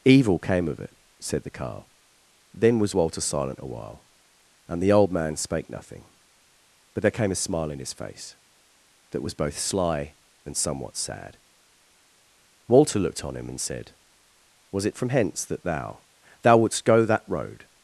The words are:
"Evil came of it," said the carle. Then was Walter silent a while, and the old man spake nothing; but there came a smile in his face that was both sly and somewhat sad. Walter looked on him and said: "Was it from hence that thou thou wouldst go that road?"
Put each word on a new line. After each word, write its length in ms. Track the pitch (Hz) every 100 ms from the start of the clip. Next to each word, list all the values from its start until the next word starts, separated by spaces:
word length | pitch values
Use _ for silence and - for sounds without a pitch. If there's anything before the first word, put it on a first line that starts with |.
"Evil 360 | 127 135 113 85
came 280 | - 90 82
of 120 | 57
it," 180 | 50 _ _ _
said 240 | - 71
the 80 | -
carle. 400 | - 62 50 - _ _ _ _ _ _
Then 260 | 90 113 120
was 160 | 101
Walter 280 | 95 82 80
silent 380 | - 73 67 -
a 40 |
while, 420 | 67 57 53 - _ _ _ _ _ _ -
and 160 | 85
the 80 | 95
old 200 | 104 101
man 260 | 87 78 73
spake 320 | - 82 -
nothing; 380 | 57 - - - _ _ _ _ _ _ _ _
but 80 | -
there 140 | 101
came 160 | - 104
a 140 | 90
smile 260 | - 85 78
in 80 | 69
his 140 | 65
face 420 | - 52 - - - _ _ _ _ _ _ _
that 100 | 69
was 120 | 80
both 240 | - 76 73
sly 600 | - 98 85 76 73 _ _ _
and 120 | - 69
somewhat 400 | 82 69 57 -
sad. 400 | - 50 50 - _ _ _ _ _ _ _ _ _ _ _ _ -
Walter 320 | 123 151 104
looked 240 | 82 -
on 140 | 76 62
him 100 | 62
and 140 | 64
said: 320 | - 62 - _ _ _ _ _ _ _ _
"Was 140 | 98
it 140 | 98 -
from 120 | 123
hence 360 | 131 98 -
that 180 | - -
thou 380 | 87 76 55 - _ _ _ -
thou 160 | 120 117
wouldst 260 | 110 -
go 220 | - 113
that 180 | 113 107
road?" 420 | - 85 52 53 - _